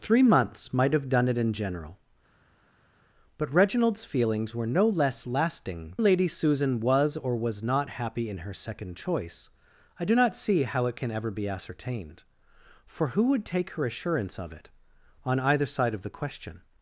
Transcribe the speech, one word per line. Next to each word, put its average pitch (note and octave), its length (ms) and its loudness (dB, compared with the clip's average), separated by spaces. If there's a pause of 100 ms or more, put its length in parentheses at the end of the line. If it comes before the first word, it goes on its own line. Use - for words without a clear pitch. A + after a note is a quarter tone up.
Three B3 220 6
months C#3+ 500 4
might C3 200 4
have C#3 160 0
done B2 180 2
it B2 100 0
in A2+ 160 0
general, F2+ 460 -6 (1400)
but C3+ 160 -4
Reginald's G#3 520 4
feelings A2 500 0
were A#2 100 -2
no E3 240 2
less D3+ 380 0
lasting G2+ 720 -4
Lady F#3+ 260 4
Susan C#3 540 0
was C#3 360 2
or B2+ 200 -2
was A2 260 -2
not B2+ 280 -2
happy A#2 380 -6
in G2+ 100 -6
her F#2 160 -8
second F#2 420 -8
choice, B2 540 -4 (500)
I F3+ 40 -2
do G#3 120 4
not B3 180 2
see F3 300 2
how B2 220 0
it B2 100 -2
can A#2+ 160 -4
ever A2 180 -2
be G2+ 180 -4
ascertained; F#2 760 -8 (600)
for - 240 -4
who G3+ 200 2
would C4 180 0
take F3+ 260 -2
her D3 140 -2
assurance A#2+ 540 -2
of E2 120 -8
it - 180 -18 (540)
on C3 140 0
either C#3 280 2
side A#2+ 280 0
of G2+ 80 -8
the G#2 80 -6
question? - 520 -10 (200)